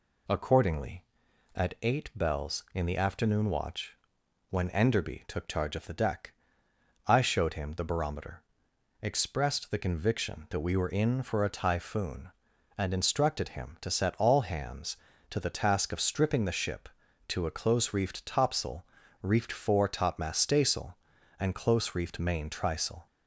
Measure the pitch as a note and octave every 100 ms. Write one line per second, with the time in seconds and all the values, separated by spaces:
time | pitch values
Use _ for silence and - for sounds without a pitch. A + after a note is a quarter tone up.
0 | _ _ - G2 - C3 G#2 D2+ - F2+
1 | _ _ _ _ _ - F2+ - A2+ C#3
2 | - G2 E2 C#2+ C#2+ - - F#2+ F2 F2+
3 | G2 - A2+ G#2 G#2+ D2+ D2 - - _
4 | _ _ _ _ _ F#2 F2+ - B2 A2
5 | D#2 A#1 - - - E2 D2+ - - E2+
6 | G#2+ E2+ - _ _ _ _ _ _ _
7 | - A#2+ B2+ - E2 D#2+ D2 E2 E2 E2+
8 | D2 D2 - E2+ _ _ _ _ _ _
9 | G#2+ - - C3 C#3+ - - G#2+ F#2 E2+
10 | G2 A2+ - - E2+ F2 E2+ F#2 F2+ G2
11 | A2 C3 B2+ G#2+ G2+ - F#2+ F2 - A2
12 | F2 C2+ D#2 _ _ _ _ - G2 F#2
13 | - - D3 - F2 - C2 - F#2+ -
14 | F#2 - G#2+ C#3 A#2 E2 C2 - - -
15 | _ _ _ G#2 F2 - G#2 G2 - E2+
16 | - - D3+ C3+ F#2+ - - A#1+ - _
17 | _ _ - - D#2+ - A2+ A#2+ - G2+
18 | F#2+ - - - C3 - - D2+ - -
19 | - _ F#2+ A2+ - - - G2+ G2+ -
20 | F2+ - D#2+ - - D3 C#3 - - -
21 | _ _ _ _ F#2+ - - A#2 - F2
22 | E2+ - F2 E2 D2+ - F2 D#2+ - -
23 | - _